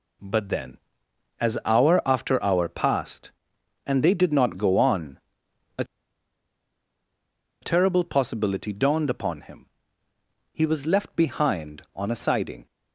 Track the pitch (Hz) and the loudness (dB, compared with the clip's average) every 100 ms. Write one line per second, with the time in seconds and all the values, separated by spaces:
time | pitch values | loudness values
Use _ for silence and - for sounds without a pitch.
0 | _ _ 98 107 101 87 64 - _ _ | _ _ -4 -4 -2 -6 -6 -16 _ _
1 | _ _ _ _ 117 110 - 113 143 180 | _ _ _ _ -2 -2 2 4 4 2
2 | - 127 - 131 101 92 85 - 139 104 | 2 -2 0 0 2 2 0 -2 0 0
3 | 78 - - _ _ _ _ _ - 135 | -4 -14 -18 _ _ _ _ _ -2 2
4 | 151 185 175 147 123 90 101 95 131 95 | 2 2 2 2 2 0 2 2 2 0
5 | 76 67 _ _ _ _ _ - 127 _ | -4 -14 _ _ _ _ _ -8 -8 _
6 | _ _ _ _ _ _ _ _ _ _ | _ _ _ _ _ _ _ _ _ _
7 | _ _ _ _ _ _ - 170 185 180 | _ _ _ _ _ _ -2 2 2 0
8 | 175 143 127 113 101 95 - 101 135 156 | 0 0 0 -2 -2 -2 -4 -2 0 0
9 | 147 120 98 78 - 76 _ _ _ _ | -2 -2 -6 -6 -14 -20 _ _ _ _
10 | _ _ _ _ _ - 156 151 143 190 | _ _ _ _ _ -4 0 0 0 0
11 | - - 156 - 147 90 76 76 - - | 0 0 0 2 0 0 -6 -14 -18 -8
12 | 101 117 - 110 90 62 - _ _ | -4 0 0 0 -2 -10 -18 _ _